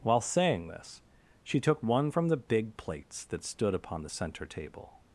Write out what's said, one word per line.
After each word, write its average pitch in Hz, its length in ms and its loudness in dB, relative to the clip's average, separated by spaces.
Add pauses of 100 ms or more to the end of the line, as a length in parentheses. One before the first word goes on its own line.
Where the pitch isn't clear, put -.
While 117 200 4
saying 135 460 2
this - 340 -14 (420)
she - 160 0
took 151 220 2
one 127 300 4
from 170 180 2
the 160 100 4
big 110 400 0
plates - 480 -10
that 82 180 -6
stood 104 300 0
upon 85 280 -4
the 76 80 -10
center - 380 -8
table. - 580 -12 (120)